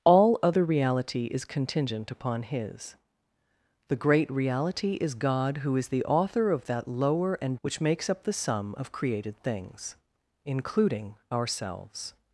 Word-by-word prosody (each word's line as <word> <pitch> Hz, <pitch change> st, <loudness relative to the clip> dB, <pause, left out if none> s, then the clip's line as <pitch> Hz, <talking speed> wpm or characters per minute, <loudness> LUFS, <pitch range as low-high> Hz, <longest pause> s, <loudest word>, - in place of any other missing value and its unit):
All 195 Hz, +7 st, +9 dB
other 175 Hz, +1 st, +5 dB
reality 130 Hz, -5 st, +1 dB
is 130 Hz, +3 st, -4 dB
contingent 130 Hz, -6 st, -2 dB
upon 120 Hz, -2 st, -4 dB
His. 115 Hz, -5 st, -7 dB, 0.9 s
The 140 Hz, -, +1 dB
great 150 Hz, +2 st, +4 dB
Reality 135 Hz, +9 st, 0 dB
is 160 Hz, -5 st, -2 dB
God 130 Hz, +3 st, 0 dB
who 140 Hz, -2 st, -1 dB
is 130 Hz, -2 st, -1 dB
the 130 Hz, -1 st, 0 dB
Author 195 Hz, +8 st, +3 dB
of 155 Hz, -9 st, 0 dB
that 120 Hz, -1 st, -3 dB
lower 150 Hz, +9 st, +1 dB
and 130 Hz, -5 st, -3 dB
which 145 Hz, -, -3 dB
makes 160 Hz, +5 st, +1 dB
up 190 Hz, 0 st, -1 dB
the 210 Hz, -, -1 dB
sum 105 Hz, -, -2 dB
of 135 Hz, -2 st, -9 dB
created 105 Hz, -5 st, -3 dB
things, 110 Hz, -7 st, -7 dB, 0.5 s
including 130 Hz, -, 0 dB, 0.2 s
ourselves. 120 Hz, -1 st, -4 dB
135 Hz, 145 wpm, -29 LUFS, 120-165 Hz, 0.9 s, All